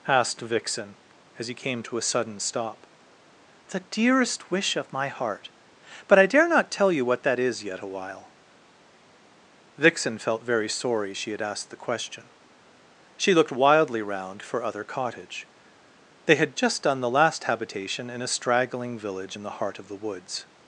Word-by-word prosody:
asked - - +3
Vixen, 100 -1 -4 0.4
as 120 - -7
he 125 - -6
came 125 -1 -5
to 120 - -7
a - - -4
sudden 110 -4 -1
stop. - - -4 0.8
"The 190 -1 -6
dearest 245 +2 +2
wish 185 +3 +1
of - - -6
my - - -2
heart. - - -6 0.6
But 200 - +9
I 195 - +11
dare 300 - +6
not 310 -4 +4
tell 200 -2 +3
you 145 -7 +1
what 125 0 0
that 125 - +2
is 120 -4 -1
yet 95 -2 -8
awhile." 95 -2 -11 1.4
Vixen 165 -7 +4
felt 115 +1 -3
very 115 -3 0
sorry 105 -6 -2
she 105 - -5
had 105 - -7
asked 105 -2 -5
the - - -17
question. - - -6 0.9
She 200 - +4
looked 160 -3 +5
wildly 140 -3 +5
round 100 -1 -8
for - - -5
other - - -6
cottage. - - -7 0.8
They - - +9
had 155 -1 0
just 240 -3 +1
done 135 -2 +1
the 120 - 0
last 155 +5 +4
habitation 115 +3 -4
in 120 0 -9
a 125 - -5
straggling 125 -1 0
village 95 -2 -8
in 105 - -12
the 105 - -10
heart 100 - -5
of - - -17
the 100 - -11
woods. 100 -3 -8
120 Hz, 170 wpm, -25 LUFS, 105-155 Hz, 1.4 s, I